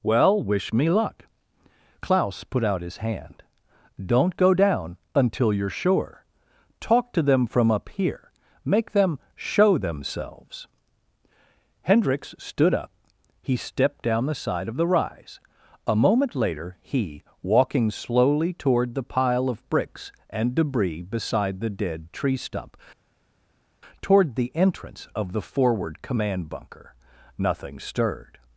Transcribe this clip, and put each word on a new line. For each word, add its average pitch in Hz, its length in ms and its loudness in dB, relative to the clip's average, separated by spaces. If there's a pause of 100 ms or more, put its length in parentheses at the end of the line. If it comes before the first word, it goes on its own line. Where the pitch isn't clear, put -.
"Well, 143 380 2
wish 101 320 -2
me 139 160 2
luck." 208 380 -2 (720)
Klaus 143 440 -2
put 123 180 -2
out 98 200 0
his 87 160 -10
hand. 104 440 -8 (600)
"Don't 127 320 2
go 185 180 4
down 101 420 0 (160)
until 123 400 2
you're 98 160 0
sure. - 560 -2 (540)
Talk - 360 0
to 165 80 2
them 131 260 4
from 113 240 4
up 104 160 -2
here. - 420 -4 (340)
Make 208 280 0
them 190 260 2 (160)
show 202 420 4
themselves." - 920 -8 (1120)
Hendricks 180 560 2
stood 165 340 0
up. 87 200 -6 (500)
He 127 140 0
stepped - 460 -2
down 117 240 0
the 147 100 -4
side 92 320 -4
of 117 80 -8
the 165 100 0
rise. - 540 -4 (440)
A 110 120 0
moment 214 400 2
later 90 440 -4
he 85 440 -4 (180)
walking 113 480 2
slowly 147 600 0
toward 123 420 0
the 127 80 -4
pile 131 460 0
of 113 200 -6
bricks - 440 -4 (180)
and 120 240 -2
debris 113 480 0
beside 101 560 -4
the 110 120 -4
dead 82 420 -6
tree 131 240 -2
stump. - 400 -10 (1200)
Toward 185 360 4
the 123 200 -2
entrance 180 580 -2
of 95 200 -6
the 104 80 -2
forward 113 580 -2
command 104 480 -2
bunker. - 460 -14 (440)
Nothing 85 400 -4
stirred. 82 600 -4 (180)